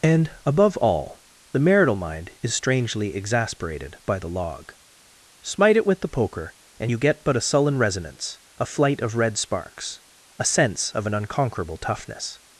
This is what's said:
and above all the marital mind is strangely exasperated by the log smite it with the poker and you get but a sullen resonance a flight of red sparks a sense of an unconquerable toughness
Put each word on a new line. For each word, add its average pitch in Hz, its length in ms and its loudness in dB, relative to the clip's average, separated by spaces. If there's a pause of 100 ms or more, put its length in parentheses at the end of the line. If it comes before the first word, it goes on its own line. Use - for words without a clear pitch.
and 160 280 4 (160)
above 185 300 4
all 90 440 0 (300)
the 139 80 0
marital 165 360 4
mind 82 360 -8 (100)
is 117 140 -2
strangely 113 600 -2
exasperated 98 880 -4
by 101 120 0
the 87 140 -8
log 87 420 -6 (720)
smite 214 340 4
it 214 100 4
with 190 140 2
the 180 80 -4
poker 92 460 -4 (240)
and 117 140 -2
you 117 80 0
get 143 260 2
but 135 140 2
a 110 40 0
sullen 143 360 2
resonance 92 640 -2 (200)
a 120 60 0
flight 143 360 0
of 113 160 -2
red 113 220 0
sparks - 640 -8 (360)
a - 60 -4
sense - 480 0
of 107 140 -4
an 104 80 -2
unconquerable 104 640 -4
toughness - 640 -8 (200)